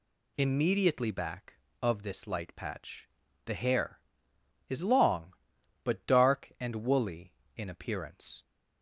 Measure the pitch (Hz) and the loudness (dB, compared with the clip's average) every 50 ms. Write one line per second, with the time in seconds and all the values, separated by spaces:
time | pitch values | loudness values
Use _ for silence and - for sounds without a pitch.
0 | _ _ _ _ _ _ _ - 139 135 135 139 151 175 196 202 196 170 - - | _ _ _ _ _ _ _ -2 0 2 2 2 2 2 2 4 2 2 2 2
1 | 123 113 98 - 87 80 85 95 _ - _ _ _ _ _ _ - 120 117 104 | -2 -2 -2 -2 -4 -6 -6 -10 _ -20 _ _ _ _ _ _ 0 0 0 0
2 | 101 101 92 - - 107 92 87 87 - _ - 98 78 - - - - - - | -4 -6 -6 -6 -4 -4 -4 -6 -6 -8 _ -10 -8 -8 -8 -10 -12 -14 -16 -16
3 | - _ _ _ _ _ _ _ _ - 107 90 110 127 127 113 82 - - _ | -18 _ _ _ _ _ _ _ _ -8 -6 -2 0 0 0 0 0 -4 -8 _
4 | _ _ _ _ _ _ _ _ _ _ _ _ _ _ 135 127 170 208 247 269 | _ _ _ _ _ _ _ _ _ _ _ _ _ _ -6 -4 0 2 4 4
5 | 170 120 95 85 82 90 - _ _ _ _ _ _ _ _ _ _ 123 113 - | 4 4 2 -2 -6 -14 -20 _ _ _ _ _ _ _ _ _ _ -4 -4 -4
6 | _ - 131 127 127 131 135 - - - - _ 123 120 113 110 110 123 139 135 | _ 4 6 6 8 6 4 0 -4 -20 -12 _ -8 -6 -6 -4 0 2 2 2
7 | 117 98 82 82 87 - _ _ _ _ _ - 107 95 87 _ - - 107 95 | 2 0 -4 -8 -14 -18 _ _ _ _ _ -10 -8 -8 -8 _ -6 -4 -4 -4
8 | 80 73 78 _ - - - - _ _ _ _ _ _ _ _ | -4 -8 -12 _ -14 -14 -14 -16 _ _ _ _ _ _ _ _